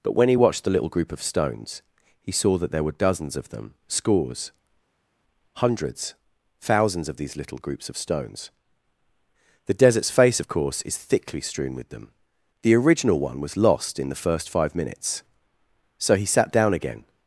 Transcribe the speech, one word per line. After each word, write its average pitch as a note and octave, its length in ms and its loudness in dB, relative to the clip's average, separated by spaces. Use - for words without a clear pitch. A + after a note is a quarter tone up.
But G#2+ 100 -2
when B2 160 4
he B2+ 60 4
watched A#2+ 300 4
the G2+ 80 0
little F#2 180 0
group E2 220 -2
of - 120 -10
stones, A#1+ 580 -4
he - 100 -10
saw F#2+ 260 2
that E2+ 140 -4
there D#2 120 -2
were D2+ 220 -2
dozens D#2+ 300 -2
of C#2+ 140 -10
them, A1 240 -14
scores, D#2+ 640 -2
hundreds, G2 580 -2
thousands G2+ 480 0
of D2+ 80 -8
these C#2+ 200 -8
little C#2+ 220 -10
groups - 300 -8
of - 80 -14
stones. C2 540 -6
The - 80 0
desert's A#2 360 6
face, B2 300 4
of - 100 -6
course, C#2+ 340 -4
is - 140 -8
thickly - 440 -4
strewn C2+ 340 -6
with B1 160 -12
them. G#1+ 220 -16
The A2+ 120 6
original A#2+ 460 4
one C2+ 200 -6
was D2 160 -8
lost G2 440 2
in C2+ 100 -4
the C#2 120 -8
first E2 280 -2
five D2+ 260 -2
minutes. - 480 -6
So - 180 4
he G2+ 100 -2
sat - 260 2
down A2 220 4
again. A#1 340 -6